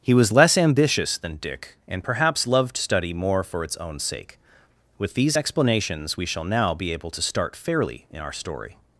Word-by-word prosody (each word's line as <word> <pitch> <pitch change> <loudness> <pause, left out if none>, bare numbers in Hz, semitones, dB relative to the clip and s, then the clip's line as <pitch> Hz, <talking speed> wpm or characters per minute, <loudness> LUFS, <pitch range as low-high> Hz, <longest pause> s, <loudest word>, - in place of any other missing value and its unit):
He 125 - +4
was 120 -4 +6
less 160 - +8
ambitious 150 -4 +3
than 85 -2 -9
Dick, 75 - -11
and 90 0 -7
perhaps 160 - +1
loved 130 0 +2
study 85 -8 -1
more 95 +2 -1
for 85 - -7
its 80 - -6
own 80 -3 -11
sake. - - -6 0.6
With 100 - -5
these 150 +5 +2
explanations 110 - 0
we 90 - -5
shall 85 -2 -4
now 110 +5 0
be 90 -3 -5
able 85 0 -8
to - - -8
start - - -2
fairly - - -3
in - - -13
our - - -9
story. - - -10
100 Hz, 195 wpm, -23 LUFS, 85-130 Hz, 0.6 s, less